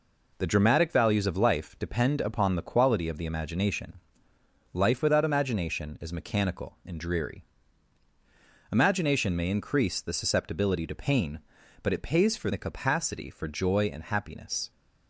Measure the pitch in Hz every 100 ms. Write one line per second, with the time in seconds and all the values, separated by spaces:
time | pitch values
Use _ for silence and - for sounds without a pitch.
0 | _ _ _ _ 90 104 104 143 165 131
1 | 113 107 98 87 101 78 - - 92 113
2 | 123 147 110 - 98 90 - 120 131 104
3 | 82 76 80 80 78 85 101 - - -
4 | _ _ _ _ _ _ _ 87 98 127
5 | 151 151 156 143 135 110 82 - 76 73
6 | 80 85 - 104 95 - - _ - 82
7 | 85 87 71 - - _ _ _ _ _
8 | _ _ _ _ _ _ _ 107 165 190
9 | 156 143 101 87 87 101 - 143 101 -
10 | - - - 95 - 82 101 87 80 73
11 | - 139 78 76 _ _ - - 101 -
12 | - 160 214 - 104 98 95 - 131 156
13 | - - - - 80 73 92 98 104 71
14 | - 104 - - - - - _ _ _